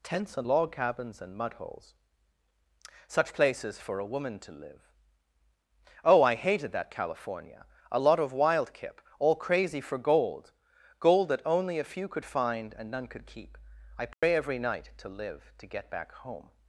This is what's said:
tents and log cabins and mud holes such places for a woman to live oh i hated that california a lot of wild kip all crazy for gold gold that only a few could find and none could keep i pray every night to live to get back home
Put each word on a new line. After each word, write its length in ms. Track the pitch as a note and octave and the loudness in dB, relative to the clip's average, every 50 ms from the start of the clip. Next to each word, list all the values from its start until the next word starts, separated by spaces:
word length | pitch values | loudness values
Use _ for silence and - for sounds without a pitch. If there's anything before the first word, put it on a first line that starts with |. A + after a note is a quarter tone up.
| - | -6
tents 320 | - E3 F#3 G#3 G3 - | -4 -4 -4 -4 -4 -6
and 100 | C3+ A#2+ | -6 0
log 260 | A#2+ C3+ D#3 E3 D#3+ | 2 2 2 2 0
cabins 500 | - C#3+ B2+ A#2+ A#2+ - B2 A#2 G2+ - | -2 -4 -2 -2 -2 -4 -8 -10 -10 -12
and 140 | F#2 F#2 F#2+ | -14 -14 -8
mud 200 | G#2 A#2 A2+ - | -6 -6 -6 -6
holes 400 | - D#2+ - - - - - _ _ _ _ _ _ _ _ _ _ _ _ _ _ _ _ _ _ _ - - - - | -10 -12 -12 -12 -16 -20 -20 _ _ _ _ _ _ _ _ _ _ _ _ _ _ _ _ _ _ _ -20 -20 -20 -20
such 280 | _ - E3 D#3+ - | _ 0 0 0 0
places 460 | - - D3+ C#3 A#2+ - - G#2+ G2 - | 4 4 4 4 4 0 -6 -8 -8 -8
for 200 | - - G2 G2 | -8 -6 -4 -4
a 80 | G2+ | -4
woman 320 | G2+ B2 C#3 C#3+ B2+ G#2+ F#2+ | -4 -4 -6 -6 -6 -8 -10
to 120 | - - | -12 -14
live 300 | D#2+ D2 D2+ D2 C#2 - _ _ _ _ _ _ _ _ _ _ _ _ _ _ _ _ _ _ _ _ _ - - - - | -14 -14 -14 -16 -18 -20 _ _ _ _ _ _ _ _ _ _ _ _ _ _ _ _ _ _ _ _ _ -20 -20 0 6
oh 180 | D#3+ F#3 E3+ | 8 10 10
i 120 | C3+ B2 A#2 | 10 6 4
hated 380 | A2+ - F#3 G#3 G3 D3 G#2+ | 2 0 0 0 0 -2 -4
that 180 | F2+ F#2+ F2 - | -4 -4 -6 -4
california 760 | - - F#2+ E2 D#2+ - - A2 F#2+ E2+ D#2 D2 - - - _ _ _ _ - | -4 -4 -4 -4 -4 -8 -8 -10 -10 -10 -12 -16 -20 -20 -20 _ _ _ _ -4
a 80 | A2+ B2+ | -2 4
lot 200 | C3+ D3 D#3+ E3 | 6 6 6 6
of 140 | D3+ C3 | 2 -2
wild 400 | C3 C3 D3 D#3 E3 D#3+ B2+ - | 0 2 2 2 2 2 -2 -4
kip 280 | - - - - - - _ - - _ | -8 -14 -14 -14 -14 -16 _ -20 -6 _
all 180 | C#3 D#3 D#3+ | 2 2 2
crazy 440 | D#3 - - F3+ F#3 F#3+ E3 D3+ C#3 | 0 0 0 2 2 2 0 -4 -6
for 180 | - - C#3+ B2+ | -6 -6 -6 -2
gold 540 | A#2+ D3 D3+ D#3+ B2 G2 D2 C#2 - - _ _ _ _ _ _ - - _ _ | 2 4 4 4 4 0 -4 -10 -14 -20 _ _ _ _ _ _ -20 -20 _ _
gold 300 | - E3 F3+ G3 G3 D#3 | 6 6 6 6 4 2
that 140 | C#3 - - | -2 -2 0
only 340 | D#3+ E3 F3+ F#3 F#3 E3+ D#3 | 0 0 0 0 -2 -4 -4
a 60 | C#3+ | -6
few 240 | - - F3+ F#3+ F#3+ | -6 -6 -8 -8 -6
could 160 | - D#3 - | -6 -8 -8
find 500 | - - C#3 B2 A#2+ A#2 A2+ A2 A2 - | -2 -2 0 0 0 0 -4 -6 -10 -12
and 140 | - A2+ A2 | -12 -10 -8
none 160 | B2 C3 B2+ | -8 -8 -8
could 200 | A#2 - A2+ - | -10 -14 -16 -16
keep 300 | - - B2 F#2 - - - - - - - - - - | -14 -16 -16 -16 -16 -20 -20 -20 -20 -20 -20 -20 -18 -10
i 100 | - A#2+ | -10 -10
pray 280 | A#2 - _ - E3+ E3+ | -10 -2 _ 2 2 2
every 240 | D#3+ C#3 C#3+ C3+ B2 | 2 0 -2 -6 -4
night 320 | A#2+ A#2+ G#2+ E2 - - - - | -2 -4 -4 -4 -8 -16 -20 -16
to 100 | - F#2+ | -14 -14
live 440 | F#2+ G2+ G#2+ G2+ D#2 C#2 - - - - | -10 -10 -10 -10 -10 -12 -16 -20 -20 -20
to 80 | - | -18
get 240 | F#2 - G2+ - - | -10 -10 -12 -10 -8
back 220 | - F2 E2 - | -10 -10 -10 -10
home 380 | - - - B2+ A2+ D2+ - - _ _ _ | -16 -18 -14 -14 -14 -14 -16 -20 _ _ _